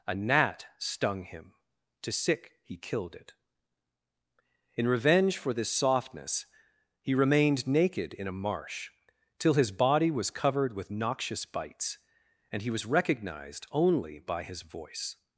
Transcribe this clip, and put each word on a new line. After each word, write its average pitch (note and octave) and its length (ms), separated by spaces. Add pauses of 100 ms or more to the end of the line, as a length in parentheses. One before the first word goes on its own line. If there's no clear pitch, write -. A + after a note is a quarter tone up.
A F#2+ 80
gnat A#2 500 (120)
stung G2 460
him; F2+ 300 (480)
to A#2 100
sick - 420 (100)
he F2+ 140
killed F#2 380
it. - 180 (1400)
In A#2+ 100
revenge D#3 500
for C3 160
this A2 160
softness - 800 (540)
he C3+ 140
remained C#3 520
naked C#3 480
in G2 120
a F#2+ 60
marsh F#2+ 580 (480)
till D#3 160
his B2 160
body C#3+ 400
was B2 200
covered C3+ 420
with G2 180
noxious A2+ 540
bites - 540 (520)
and G#2 120
he A#2+ 80
was G#2+ 160
recognized G#2 840
only C#3 480
by E2+ 240
his E2 200
voice. - 540 (200)